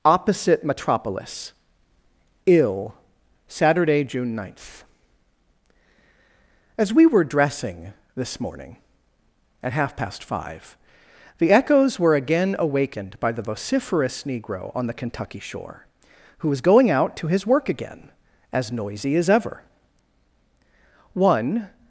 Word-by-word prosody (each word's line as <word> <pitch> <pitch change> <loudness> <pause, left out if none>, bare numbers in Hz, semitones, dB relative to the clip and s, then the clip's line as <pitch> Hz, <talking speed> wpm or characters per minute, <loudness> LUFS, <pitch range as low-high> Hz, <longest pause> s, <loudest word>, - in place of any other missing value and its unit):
Opposite 185 - +3
Metropolis, - - -4 1.0
Ill., 110 - +3 0.5
Saturday, 155 -2 +3
June 125 -2 -5
ninth. 105 -5 -12 1.9
As 220 -2 0
we 325 +7 +8
were 325 - +6
dressing 140 - -2 0.2
this 130 -3 -6
morning, - - -10 0.8
at - - -5
half - - -2
past - - -8
five, - - -10 0.6
the 165 +2 +2
echoes 270 +2 +5
were 165 -3 +5
again 165 +8 0
awakened 135 - -3
by 115 - 0
the 115 0 -8
vociferous 145 - -3
negro 115 -9 -8
on 125 -1 -4
the 115 - -7
Kentucky 120 -3 -9
shore, - - -13 0.5
who 155 - -2
was 140 -3 -2
going 225 - +7
out - - +1
to 160 - -6
his 190 +4 0
work 265 +4 +2
again, - - -8 0.4
as 130 -3 -3
noisy 105 +4 -4
as 175 +2 +1
ever. 220 +3 +2 1.5
One 195 +4 +1
155 Hz, 115 wpm, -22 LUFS, 120-195 Hz, 1.9 s, we